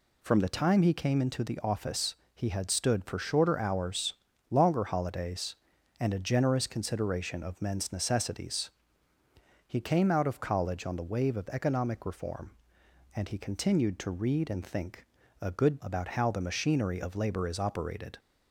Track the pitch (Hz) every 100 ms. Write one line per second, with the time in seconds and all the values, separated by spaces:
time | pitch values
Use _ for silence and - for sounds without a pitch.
0 | _ _ - 113 92 - 165 202 175 160
1 | 139 139 131 - 117 117 110 104 - -
2 | - - _ - 120 95 92 - 131 104
3 | - 98 - 147 165 - 107 95 90 -
4 | - - _ _ _ 120 175 139 101 92
5 | 90 90 87 90 - - _ _ _ _
6 | 113 98 95 123 131 131 - 117 107 110
7 | 107 90 92 87 90 92 101 98 - 95
8 | - 123 - - 92 - - _ _ _
9 | _ _ _ _ _ _ _ 123 - 160
10 | 190 160 143 - - 101 90 90 92 90
11 | 85 113 135 110 92 131 156 131 120 110
12 | 98 - 87 87 - - _ _ _ _
13 | - - 98 98 - 98 196 185 110 90
14 | 104 90 113 147 160 95 90 104 87 -
15 | _ _ _ _ 98 87 143 143 98 92
16 | 90 - 120 101 87 - 151 151 98 90
17 | 87 98 110 92 87 87 101 87 80 -
18 | - - _ _ _